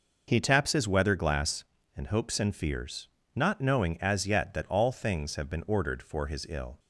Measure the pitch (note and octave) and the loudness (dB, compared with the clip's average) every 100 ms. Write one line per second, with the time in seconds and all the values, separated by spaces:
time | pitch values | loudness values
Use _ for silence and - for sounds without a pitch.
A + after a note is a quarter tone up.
0 | _ _ - B2 - C#3 C#3+ D#3+ G#2 F#2+ | _ _ 0 0 4 4 4 0 4 4
1 | F#2+ F#2 D#2+ D2 D2 - - _ _ - | 4 4 2 2 0 -4 -12 _ _ -10
2 | C#2 G#2+ A#2 - G#2 F#2+ D#2+ C2 B1 - | -2 -2 -2 -2 -2 0 -2 -2 -6 -12
3 | - _ _ - E3 G#3 C3+ C3+ F2 E2 | -16 _ _ -2 0 0 0 2 0 0
4 | F#2+ G2+ F#2+ G#2 F2+ D#2+ - F#2+ B2 - | 0 0 2 0 0 -6 0 2 2 0
5 | A#2 E2+ D2 - D2 D#2+ - G#2 D2+ B1+ | -4 -2 -4 -6 -6 -6 -2 0 0 -4
6 | - D#2 D2 D2+ - D2+ B1 - | -4 -4 -4 -6 -6 -8 -8 -12